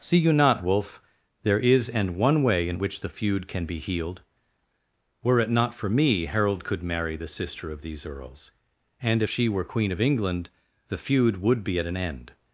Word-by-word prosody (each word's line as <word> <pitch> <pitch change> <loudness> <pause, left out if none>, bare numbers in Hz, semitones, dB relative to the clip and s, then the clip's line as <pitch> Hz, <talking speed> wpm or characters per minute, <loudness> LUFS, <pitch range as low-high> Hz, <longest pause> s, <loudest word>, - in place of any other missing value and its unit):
See 175 - +4
you 165 -2 +5
not, 140 -9 +5
Wulf, 100 +2 -1 0.4
there 105 -1 +3
is 125 0 +5
and 100 -6 -2
one 135 - +4
way 90 -10 +2
in 85 0 -4
which 100 0 -4
the - - -5
feud 100 -3 -3
can 90 -3 -5
be 85 0 -6
healed? 85 +1 -5 1.0
Were 125 0 +4
it 115 0 +1
not 120 0 +2
for 105 -4 -4
me 115 - +3
Harold 100 -3 0
could 95 -3 -4
marry 85 -2 -3
the 80 0 -8
sister 80 - -5
of 75 -1 -10
these 80 -2 -9
earls, 70 +1 -12 0.5
and 115 -2 +2
if 110 - +1
she 120 +1 +1
were 95 -4 -2
Queen 105 -2 -1
of 90 - -4
England 95 -10 0 0.4
the - - -5
feud 120 -7 +2
would 110 +3 +1
be 90 -3 -1
at 85 - -1
an 85 +2 -4
end. 75 -10 -6
100 Hz, 205 wpm, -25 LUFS, 85-115 Hz, 1.0 s, you